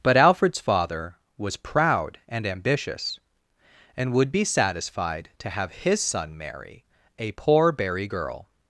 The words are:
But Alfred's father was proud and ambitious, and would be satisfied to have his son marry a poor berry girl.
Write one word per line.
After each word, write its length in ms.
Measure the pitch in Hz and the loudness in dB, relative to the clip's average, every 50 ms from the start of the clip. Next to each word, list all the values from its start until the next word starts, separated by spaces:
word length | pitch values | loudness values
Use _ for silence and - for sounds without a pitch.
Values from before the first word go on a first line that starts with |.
| - | 4
But 140 | 127 127 | 6 6
Alfred's 420 | 127 143 175 185 - 202 185 - - | 8 8 8 6 6 2 0 0 -2
father 560 | - - 101 90 85 82 82 80 82 87 87 _ _ _ _ | 0 0 2 2 0 -2 -4 -8 -8 -10 -14 _ _ _ _
was 200 | - 104 98 - | -8 -6 -6 -6
proud 600 | - - - - 151 156 165 135 95 78 - - _ _ | -8 -14 -2 0 2 2 2 2 0 -2 -6 -10 _ _
and 180 | _ 113 117 107 | _ -8 -6 -4
ambitious, 720 | 101 95 95 92 123 143 143 - - - - - - - - _ _ _ _ _ _ _ _ _ _ _ - - _ _ | -4 -6 -2 0 0 0 0 -2 -8 -8 -8 -8 -10 -12 -12 _ _ _ _ _ _ _ _ _ _ _ -20 -20 _ _
and 180 | - 127 127 120 | -6 -4 0 2
would 200 | 127 135 135 | 2 2 2
be 120 | 147 196 214 | 2 -2 0
satisfied 840 | - - - 110 95 90 85 - - - 101 87 82 80 80 85 - _ _ | 0 2 2 2 2 0 -4 -8 -8 -6 -4 -4 -4 -4 -6 -10 -14 _ _
to 100 | - 110 | -12 -8
have 220 | 85 101 95 92 | -6 -6 -6 -6
his 300 | - - - 175 202 208 | -8 -4 0 0 0 0
son 340 | - - - 95 80 78 78 | -2 -4 -4 -4 -6 -8 -10
marry 480 | 78 76 73 - 67 57 - - - _ _ _ _ _ _ _ | -12 -12 -12 -12 -12 -14 -16 -20 -20 _ _ _ _ _ _ _
a 140 | - 117 110 | -8 -8 -8
poor 400 | - - - 151 151 156 160 170 | -8 -2 2 4 6 6 6 4
berry 360 | 151 123 101 92 90 92 101 | 2 0 -2 -2 -2 -4 -4
girl. 420 | 104 101 90 78 64 60 - - _ _ _ _ | -4 -4 -6 -6 -6 -8 -10 -14 _ _ _ _